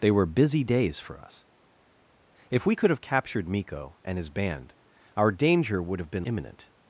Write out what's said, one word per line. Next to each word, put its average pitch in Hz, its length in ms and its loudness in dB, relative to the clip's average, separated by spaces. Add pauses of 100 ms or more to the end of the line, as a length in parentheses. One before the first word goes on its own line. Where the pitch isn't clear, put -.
They 107 100 4
were 101 140 4
busy 139 380 2
days 120 360 0
for - 200 -16
us. - 260 -20 (1040)
If 127 160 0
we 220 100 4
could 214 160 2
have 147 120 2
captured 117 480 -2
Miko 78 540 -6
and 92 140 -4
his 85 120 -6
band, 73 440 -4 (420)
our 107 160 4
danger 117 520 2
would 90 160 -4
have 82 100 -8
been 90 160 -4
imminent. 90 460 -8 (180)